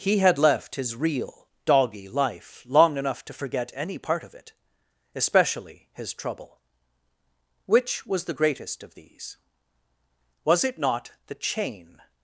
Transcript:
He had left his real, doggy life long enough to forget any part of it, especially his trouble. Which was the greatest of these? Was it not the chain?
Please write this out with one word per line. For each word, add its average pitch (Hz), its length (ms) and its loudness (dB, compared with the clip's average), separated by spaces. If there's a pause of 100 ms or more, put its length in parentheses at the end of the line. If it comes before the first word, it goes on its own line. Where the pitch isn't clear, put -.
He 208 160 2
had 185 220 4
left 143 380 2
his 120 180 -6
real, 127 520 -4 (160)
doggy 107 460 2
life 110 560 -4
long 147 320 6
enough 139 280 -4
to 143 80 -12
forget 127 420 -6
any 160 240 -6
part 165 240 -4
of - 100 -20
it, - 180 -20 (640)
especially 127 800 0
his 113 180 -10
trouble. - 460 -10 (1080)
Which 233 400 2
was 185 160 -2
the 160 100 -6
greatest 143 500 -2
of 95 120 -16
these? - 420 -18 (1080)
Was 165 180 4
it 254 140 -2
not 131 340 -2 (140)
the 147 80 -10
chain? 101 640 -6 (260)